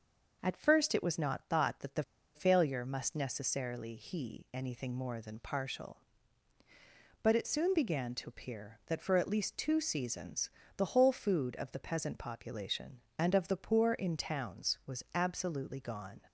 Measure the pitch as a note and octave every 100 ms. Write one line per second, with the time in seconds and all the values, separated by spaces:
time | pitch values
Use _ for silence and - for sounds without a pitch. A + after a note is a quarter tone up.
0 | _ _ _ _ F#3 F#3 - D#4 D4 -
1 | F3 D#3+ D3 - _ D#3+ C3+ - - -
2 | - _ _ - F#3 F#3 D3+ C3 B2 C3+
3 | - D3+ C3+ - C3 C#3 B2+ A#2+ A#2 A2
4 | - F3 B2+ - - C3 C3 A#2+ B2+ B2
5 | B2+ A#2 A2 A2 - C#3 C3+ - - -
6 | _ _ _ _ _ _ _ - - -
7 | - _ A3 A3+ - D4 F4 F4+ A3 D3
8 | B2 B2 - - - A2 G#2 A2 - D#3+
9 | - F#3 - G#3+ - - - D#4+ - D3
10 | A#2+ - E2+ - - - - - G3 B3+
11 | C4 B3+ G#3 F3 B2+ B2+ C#3 C#3 - D#3+
12 | D3+ A#2 - A#2 A#2 A#2 G2+ - C3 C3
13 | _ - F3 F#3+ F3 F#3 - A3 A3+ -
14 | F3+ D#3+ - D3 B2 - - - - B2
15 | - F3 F3+ F3 F#3 D3 B2+ C#3 - G#2+
16 | G2 G#2+ _